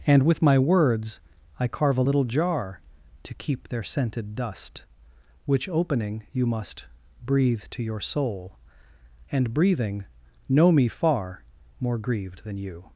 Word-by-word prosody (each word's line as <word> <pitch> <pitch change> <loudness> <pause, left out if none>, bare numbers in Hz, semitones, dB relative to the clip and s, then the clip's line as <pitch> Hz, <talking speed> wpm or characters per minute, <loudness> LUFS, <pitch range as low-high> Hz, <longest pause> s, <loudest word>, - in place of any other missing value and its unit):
And 140 -2 +7
with 165 +3 +3
my 145 -4 +7
words 130 -8 +3 0.4
I 125 - +1
carve 140 +2 +1
a 130 - +4
little 140 +1 +3
jar 125 - -2 0.4
To - - -9
keep 140 -4 -5
their 120 -3 -4
scented 115 -4 -4
dust, 120 -4 -8 0.6
Which, 135 +5 0
opening, 125 - -1
you 125 -2 0
must 110 -4 -4 0.4
Breathe 130 -5 +2
to 120 - -6
your 110 -2 -5
soul, 100 -11 -3 0.8
and, 130 -4 0
breathing, 120 - +1 0.4
know 155 +7 +7
me 140 -7 +5
far 115 - -1 0.4
More 120 -2 -1
grieved 105 -5 -5
than 100 -2 -7
you. 95 -2 -9
125 Hz, 145 wpm, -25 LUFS, 110-140 Hz, 0.8 s, And